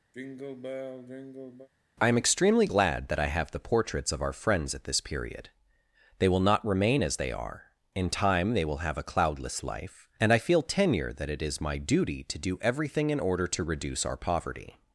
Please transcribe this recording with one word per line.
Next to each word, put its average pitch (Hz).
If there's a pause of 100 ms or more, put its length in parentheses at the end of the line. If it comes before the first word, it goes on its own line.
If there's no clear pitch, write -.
(2000)
I 110
am 120
extremely 208
glad 82
that -
I 73
have 80
the 76
portraits -
of 73
our 69
friends 82
at 67
this -
period. - (720)
They 95
will 92
not 101
remain 107
as 73
they 65
are; 52 (240)
in 90
time 98
they 90
will 76
have 80
a -
cloudless 73
life, - (140)
and 107
I 117
feel 175
tenure 101
that 71
it 76
is 76
my 73
duty 73
to -
do 90
everything 147
in 147
order 90
to -
reduce 71
our -
poverty. 69 (180)